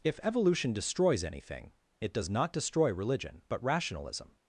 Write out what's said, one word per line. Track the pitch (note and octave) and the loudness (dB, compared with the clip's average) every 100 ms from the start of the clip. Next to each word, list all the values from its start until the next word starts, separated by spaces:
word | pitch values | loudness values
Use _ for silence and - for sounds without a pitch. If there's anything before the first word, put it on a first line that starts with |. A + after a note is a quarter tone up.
If | D#3 - | -2 0
evolution | G#3+ A#3+ F#3 E3+ C3+ | -2 4 4 4 0
destroys | G#2 - - F3+ A2 | 0 -2 4 4 4
anything, | E2 C#2+ - B1+ - _ _ _ | 0 -8 -10 -12 -12 _ _ _
it | G#2+ | -4
does | A2+ F2 | -2 0
not | G#2+ E3 | 0 0
destroy | E3 - E3 D3+ | -2 -2 2 2
religion | F2+ G#2+ C3+ D2+ C#2+ _ | 2 -2 -2 -4 -14 _
but | A#2 | -4
rationalism. | B2 E3 - E2 C#2+ - - _ | 0 -2 -2 -6 -8 -10 -12 _